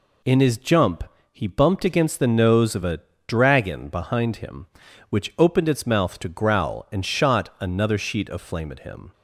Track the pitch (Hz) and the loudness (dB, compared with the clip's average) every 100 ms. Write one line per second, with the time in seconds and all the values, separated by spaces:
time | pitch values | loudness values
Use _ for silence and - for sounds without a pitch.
0 | _ _ - 131 135 113 - 165 117 82 | _ _ 0 4 4 0 2 4 4 0
1 | - _ _ _ 104 - 147 190 190 170 | -12 _ _ _ -8 2 2 2 0 0
2 | 160 - 127 113 113 113 113 104 87 78 | 0 0 0 4 6 4 2 -2 -4 -6
3 | _ _ - 113 131 139 95 67 69 87 | _ _ -6 2 4 2 0 -8 -8 -8
4 | 82 120 117 110 - 69 - _ - - | -4 -4 -2 -6 -12 -14 -18 _ -20 -20
5 | _ 107 - - 170 180 160 147 - 107 | _ -4 -4 2 2 4 -2 -2 0 0
6 | 92 - 92 82 107 104 73 53 - 101 | 0 -4 -12 -2 0 2 0 -6 -8 -8
7 | 95 - 147 117 90 _ 92 92 107 104 | -6 0 2 0 -2 _ -6 -2 0 -2
8 | - 107 95 98 - 87 76 65 - 50 | -2 -6 -6 -10 -10 -10 -8 -12 -16 -16
9 | 50 _ | -18 _